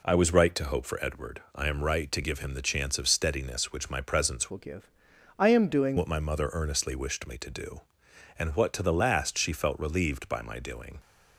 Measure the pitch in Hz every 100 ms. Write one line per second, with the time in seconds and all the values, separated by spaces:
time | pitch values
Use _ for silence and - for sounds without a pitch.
0 | - 90 82 87 85 - 73 67 - -
1 | 64 67 64 - - - 73 71 76 80
2 | 73 - 76 - 73 65 - - 69 -
3 | 67 - 80 69 65 60 - - - 64
4 | - 80 73 62 - 98 - 92 - _
5 | _ _ - - 202 233 196 143 135 135
6 | - 78 78 76 73 82 76 71 - 65
7 | 67 - - 69 - 62 - - _ _
8 | _ - - - 82 76 110 - 87 82
9 | 123 87 - - - 76 73 - 76 87
10 | 80 65 - 60 55 57 62 58 60 60
11 | _ _ _